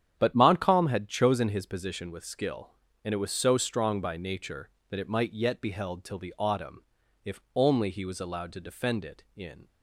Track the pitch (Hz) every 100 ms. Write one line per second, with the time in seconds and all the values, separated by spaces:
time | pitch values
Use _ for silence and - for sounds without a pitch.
0 | _ _ 117 120 135 180 - 185 165 117
1 | 104 - 127 127 113 101 - 92 92 -
2 | 90 85 - - 98 60 - _ _ _
3 | 110 104 98 - 127 127 - 123 110 101
4 | 90 82 92 95 - 71 71 _ _ 98
5 | 90 110 117 107 117 120 110 92 98 90
6 | - 98 90 - 104 101 73 76 _ _
7 | _ _ 104 - _ - 139 131 101 95
8 | 92 90 90 87 87 95 87 - 123 117
9 | 78 - _ - 87 71 - _